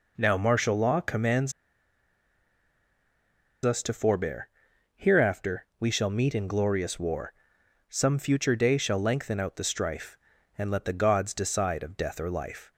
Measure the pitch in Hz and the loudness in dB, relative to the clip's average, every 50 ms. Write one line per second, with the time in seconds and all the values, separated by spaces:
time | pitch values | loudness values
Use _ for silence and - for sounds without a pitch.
0 | _ _ _ - 113 107 98 92 98 113 120 117 - 117 104 104 110 120 143 175 | _ _ _ 0 2 2 2 4 4 4 4 4 4 2 2 2 2 2 2 0
1 | - - - 110 113 117 120 127 139 135 - _ _ _ _ _ _ _ _ _ | -2 -2 -4 0 0 2 2 2 0 -2 -6 _ _ _ _ _ _ _ _ _
2 | _ _ _ _ _ _ _ _ _ _ _ _ _ _ _ _ _ _ _ _ | _ _ _ _ _ _ _ _ _ _ _ _ _ _ _ _ _ _ _ _
3 | _ _ _ _ _ _ _ _ _ _ _ _ - 123 120 - - - 113 - | _ _ _ _ _ _ _ _ _ _ _ _ 0 0 0 0 -4 -6 -4 2
4 | - 110 104 90 90 80 67 60 - _ _ _ _ _ _ _ _ _ _ _ | 2 2 2 2 0 -4 -6 -8 -12 _ _ _ _ _ _ _ _ _ _ _
5 | - 196 196 170 123 101 92 - - 98 92 92 - _ _ _ 113 117 - - | 2 4 6 6 6 4 2 -2 -4 -6 -6 -6 -10 _ _ _ -2 -2 0 0
6 | 110 98 101 113 127 139 - 110 98 92 101 104 101 101 101 95 90 85 - - | -2 0 0 0 0 0 0 -2 -4 -2 0 0 2 2 2 0 -2 -4 -6 -4
7 | 87 82 80 71 - - _ _ _ _ _ _ _ _ _ _ _ _ - - | -4 -4 -4 -4 -6 -12 _ _ _ _ _ _ _ _ _ _ _ _ -4 0
8 | - 135 143 139 - - 139 139 - 139 123 110 120 123 139 139 - - 104 98 | 0 2 0 0 0 0 0 2 2 0 2 4 4 2 2 2 0 0 0 0
9 | 98 110 123 139 - - 110 98 98 90 _ - 95 - - - 98 82 78 71 | 2 0 0 -2 -2 -4 -4 -4 -4 -6 _ -6 -6 -4 -2 -2 -2 -4 -4 -8
10 | - - - _ _ _ _ _ _ _ _ - 101 101 101 95 - - 90 92 | -12 -16 -20 _ _ _ _ _ _ _ _ -6 -4 -2 -2 -2 -2 -4 -2 2
11 | 107 107 104 98 95 104 - - 95 - - 107 98 90 85 76 - 78 98 - | 2 4 4 2 0 -4 -6 -6 -4 -2 -2 -2 -2 -2 -2 -4 -6 -10 -6 -6
12 | 80 73 - - 80 90 90 82 67 - - - - - _ | -6 -6 -4 -6 -6 -4 -4 -6 -6 -8 -12 -16 -20 -20 _